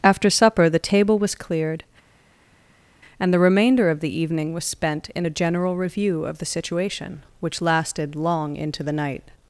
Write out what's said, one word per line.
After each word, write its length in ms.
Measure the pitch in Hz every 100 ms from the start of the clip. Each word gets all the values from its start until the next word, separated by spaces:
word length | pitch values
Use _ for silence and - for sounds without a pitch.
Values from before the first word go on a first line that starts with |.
After 280 | 196 190 208
supper 360 | - 220 208 165
the 120 | 160
table 400 | - 202 202 214
was 160 | 208
cleared, 480 | - - 165 156 160 - _ _ _ _ _ _ _ _ _ _ _ - _
and 140 | 185
the 60 | 180
remainder 500 | 180 190 233 254 185
of 100 | 151
the 160 | 151 -
evening 380 | 160 165 156
was 100 | 170
spent 460 | - - 160 151 -
in 120 | -
a 80 | 175
general 440 | 151 170 175 180
review 500 | 180 185 202 202 160
of 120 | 156 156
the 80 |
situation, 760 | 160 165 - 170 196 - - 151 - _
which 220 | 165 -
lasted 540 | 170 160 160 - 147
long 400 | 151 165 165 151
into 280 | 143 156 -
the 100 | 147
night. 300 | 151 143 131 - -